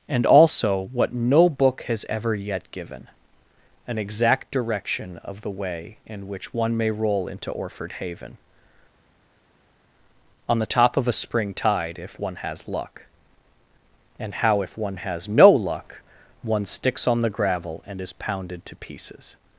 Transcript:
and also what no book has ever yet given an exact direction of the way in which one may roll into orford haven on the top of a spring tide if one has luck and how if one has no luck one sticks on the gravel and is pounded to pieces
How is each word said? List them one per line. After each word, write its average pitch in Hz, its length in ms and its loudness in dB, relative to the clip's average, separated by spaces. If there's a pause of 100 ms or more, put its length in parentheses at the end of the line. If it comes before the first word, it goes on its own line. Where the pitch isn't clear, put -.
and 123 180 0
also 117 640 6
what 120 220 0
no 131 360 4
book 135 380 2
has 113 220 -2
ever 110 260 -2
yet 98 360 -4
given 78 380 -12 (800)
an 117 100 -4
exact 110 540 0
direction 98 720 -4
of 98 180 -10
the 104 100 -6
way 95 540 -8
in 101 220 -10
which 95 260 -10
one 117 220 0
may 113 160 0
roll 104 360 0
into 90 240 -8
orford 90 480 -8
haven 85 380 -10 (2000)
on 120 100 4
the 110 80 0
top 123 300 4
of 123 100 2
a 120 60 2
spring 104 420 -2
tide 85 460 0
if - 180 -12
one 95 180 -6
has 80 320 -8
luck 82 340 -8 (1160)
and 107 180 -8
how 107 260 2
if 90 140 -8
one 98 220 -6
has 87 300 -6
no 139 220 10
luck 95 520 -2 (400)
one 110 220 0
sticks - 420 0
on 120 160 2
the 113 80 2
gravel 90 560 -2
and 95 140 -10
is 92 140 -6
pounded 92 500 -6
to - 100 -10
pieces - 640 -8 (240)